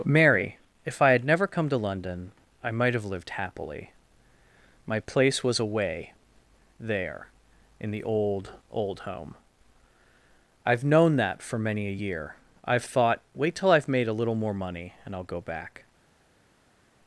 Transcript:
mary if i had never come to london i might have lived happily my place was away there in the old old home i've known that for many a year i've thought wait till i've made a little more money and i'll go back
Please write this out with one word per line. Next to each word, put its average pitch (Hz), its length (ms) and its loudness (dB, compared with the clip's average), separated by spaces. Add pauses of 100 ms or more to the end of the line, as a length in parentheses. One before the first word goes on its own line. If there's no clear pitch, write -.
mary 139 520 4 (280)
if - 160 -2
i 135 100 8
had 123 120 4
never 165 220 2
come 160 240 -2
to 135 80 2
london 92 520 -4 (340)
i 117 80 -4
might 120 220 0
have 113 100 -2
lived 95 260 -8
happily 80 600 -10 (960)
my 110 140 -2
place 131 440 2
was 120 160 0
away 101 500 -2 (720)
there 95 460 -4 (540)
in 104 120 -6
the 107 120 -6
old 104 440 -2 (240)
old 101 280 -4
home 87 340 -12 (1300)
i've 120 180 2
known 156 320 6
that 107 260 0
for - 160 -6
many 107 300 -2
a 98 140 -6
year 85 360 -6 (300)
i've 123 180 0
thought 117 360 2 (140)
wait 156 220 -2
till 190 160 4
i've 156 160 6
made 127 200 2
a 113 60 -2
little 113 220 0
more 110 180 -2
money 90 400 -8 (120)
and 98 100 -10
i'll 92 80 -8
go 87 180 -8
back 82 460 -12 (1200)